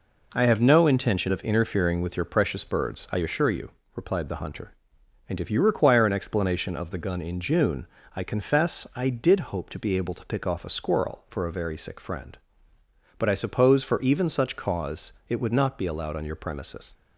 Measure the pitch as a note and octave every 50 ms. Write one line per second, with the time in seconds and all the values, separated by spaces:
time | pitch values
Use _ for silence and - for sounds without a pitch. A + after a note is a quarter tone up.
0 | _ _ _ _ _ _ - A#2+ B2 A#2+ A2+ G#2 A#2 B2+ D3 E3 E3+ D#3 C3 B2
1 | - B2 G2 F#2 - F#2+ F#2+ F2+ - A2 G#2 A2+ A2+ - - G2+ F2+ E2+ F2 F2
2 | F2 F2 - F#2 E2+ - - A2 G2+ - - F#2+ - - G2 E2 C2+ A#1 - -
3 | - - - F#2+ E2 D#2 - - D3+ C3 F#2+ C2+ - - _ _ _ _ _ -
4 | - - G2 F2 D#2 C#2 D#2 D#2 E2 D#2+ D#2 - - - - _ _ _ _ _
5 | _ _ _ _ _ - G2 F2 G#2 - G#2 A#2 F3+ G#3+ - - D#3 C#3+ B2 A#2
6 | A2+ G#2 G2 G2 - - - G#2+ G2 F#2 F2+ F2 - F#2 F2 C#2+ F2 E2 F#2 F2
7 | F2 F#2+ F2+ F2+ D#2 E2 F2 F2+ F2 G2 D3+ F3 C#3+ F#2 D2 C2 - _ _ -
8 | - - - F#2+ F2+ - - G#2 - - D3 D3 E3 E3 - - - - _ B2+
9 | B2+ C3+ B2 A#2 - E3 G3 F#3+ C3+ - - F#2 E2+ - - F2+ - G#2+ F#2+ F#2
10 | F2+ F2+ F2 - - - - G2 - F#2+ F2 F2 - - - - - - F3 C3+
11 | F2 - - - _ _ - G#2 F2 E2+ E2 F#2 E2 E2 D#2+ D#2 - - - -
12 | - - F2+ C#2+ - C#2 - - _ _ _ _ _ _ _ _ _ _ _ _
13 | _ _ _ _ A2+ G#2 G2 - - G2+ - - B2+ C3 C#3 C3+ - - A#2+ -
14 | - C3 C#3+ D#3+ F#3 D#3+ - - C3 - - - - G#2 F2 E2+ D#2 C#2+ D#2 F2+
15 | - - - _ _ _ A#2 A#2 B2+ G#2+ A2+ C3 C3+ C3+ - - F#2+ E2+ D#2 D#2+
16 | D#2 D2+ D#2 D#2 D#2 D2+ D#2 - - F2 D2+ C#2+ C2+ - - - - - - _
17 | _ _ _